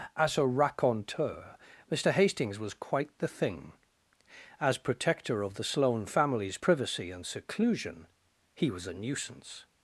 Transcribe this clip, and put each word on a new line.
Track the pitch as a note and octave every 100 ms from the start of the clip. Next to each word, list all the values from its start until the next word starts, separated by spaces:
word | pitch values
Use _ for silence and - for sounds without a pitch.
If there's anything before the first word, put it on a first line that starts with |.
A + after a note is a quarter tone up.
| -
As | - D#3
a | - C3+
raconteur, | B2+ C#3+ - C3 A2 G2+ - C3+ D#2+ F#2+ - - - _
Mister | D3+ F3+
Hastings | C#3+ G3 - A2+ G2+
was | G#2+
quite | - - C#3 D3 _
the | D#3
thing; | - C3+ D#2+ - - _ _ _ _ _ - - -
as | C#3+ B2
protector | - A#2+ - E3 - A2
of | G2+
the | G2+
Sloane | - D3+ C3+ A2+ G2+
family's | E3 D3 A#2+ G2 -
privacy | - D#3+ A2 - F2+
and | F2+ D#2+
seclusion, | A2+ - - A#3 F3+ - E2 - _ _ _ _ -
he | D#3
was | F2+ F2
a |
nuisance. | E2+ A2+ C#3+ - - - - - _